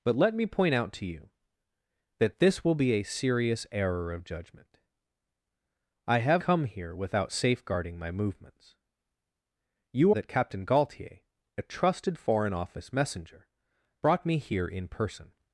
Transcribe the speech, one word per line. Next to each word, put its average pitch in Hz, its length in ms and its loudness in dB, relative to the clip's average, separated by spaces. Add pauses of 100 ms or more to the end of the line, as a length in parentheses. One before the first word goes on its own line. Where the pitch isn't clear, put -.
But - 120 2
let 196 180 2
me 226 120 0
point 185 280 2
out 120 200 0
to - 120 -8
you 80 240 -10 (880)
that - 220 2
this 185 240 4
will 165 120 4
be 131 180 2
a 104 100 2
serious 120 680 0
error 90 400 0
of 85 120 -8
judgment. - 560 -14 (1300)
I 120 120 4
have 156 240 2
come 165 260 2
here 87 280 -10
without 95 380 -2
safeguarding 90 680 -2
my 85 120 -6
movements. - 640 -6 (1160)
You 165 200 4
that 151 180 0
Captain 101 360 -2
Gaultier, 131 560 -2 (360)
a 104 60 -6
trusted - 560 -2
Foreign 107 340 0
Office 90 400 -8
messenger, 123 560 -6 (540)
brought 165 240 2
me 165 120 0
here 95 300 -4
in 92 200 -8
person. - 460 -8 (200)